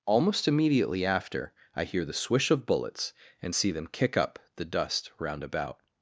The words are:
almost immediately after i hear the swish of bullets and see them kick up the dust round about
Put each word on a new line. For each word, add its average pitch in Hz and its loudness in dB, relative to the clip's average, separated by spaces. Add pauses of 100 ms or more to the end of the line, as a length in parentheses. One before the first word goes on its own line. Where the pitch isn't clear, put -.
almost 151 4
immediately 131 2
after 90 -2 (220)
i - -2
hear 85 -2
the 71 -8
swish - 0
of 123 2
bullets - -2 (280)
and 85 -4
see - 0
them 80 -6
kick - 0
up - 0 (160)
the - -6
dust 82 -4
round 76 -6
about 69 -6 (240)